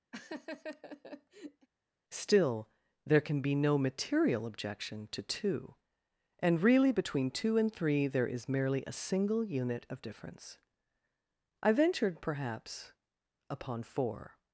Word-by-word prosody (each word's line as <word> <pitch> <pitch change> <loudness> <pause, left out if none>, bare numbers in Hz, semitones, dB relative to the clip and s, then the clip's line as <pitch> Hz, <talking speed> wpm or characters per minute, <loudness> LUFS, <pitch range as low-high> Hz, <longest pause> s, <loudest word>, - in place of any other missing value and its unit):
Still, 130 - +2 0.4
there 150 0 +7
can 150 -1 -3
be 140 +1 0
no 145 0 +3
material 140 - +1
objection 105 0 -8
to - - -7
two. - - -4 0.6
And 170 -2 +3
really 260 +4 +7
between 145 - -1
two 225 - 0
and 220 -1 +2
three, 145 -4 +1
there 130 -3 0
is 125 -1 -7
merely 135 0 0
a - - -9
single 205 +4 -1
unit 125 - -4
of 130 - -10
difference. 110 -2 -14 1.0
I 215 +1 +6
ventured, 235 - +2
perhaps, 140 -8 -7 0.6
upon 115 -2 -7
four. - - -6
145 Hz, 115 wpm, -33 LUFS, 125-205 Hz, 1.0 s, there